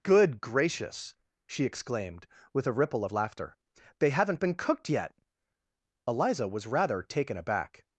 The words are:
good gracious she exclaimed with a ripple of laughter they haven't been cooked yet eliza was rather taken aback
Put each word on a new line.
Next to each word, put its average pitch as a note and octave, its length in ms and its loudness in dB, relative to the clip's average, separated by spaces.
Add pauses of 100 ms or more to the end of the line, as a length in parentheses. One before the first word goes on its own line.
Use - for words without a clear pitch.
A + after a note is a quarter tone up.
good F#3+ 380 6
gracious - 720 -2 (320)
she - 180 -4
exclaimed F#2+ 600 -6 (280)
with C3+ 120 0
a C3+ 60 2
ripple A#2+ 340 0
of F#2+ 80 -4
laughter G#2 440 -4 (440)
they D3 100 6
haven't F#3 300 0
been F3+ 140 0
cooked - 340 -2
yet A#2 260 -2 (920)
eliza C3 400 0
was G#2 180 -6
rather A#2+ 360 0
taken B2+ 340 -4
aback F2+ 480 -4 (140)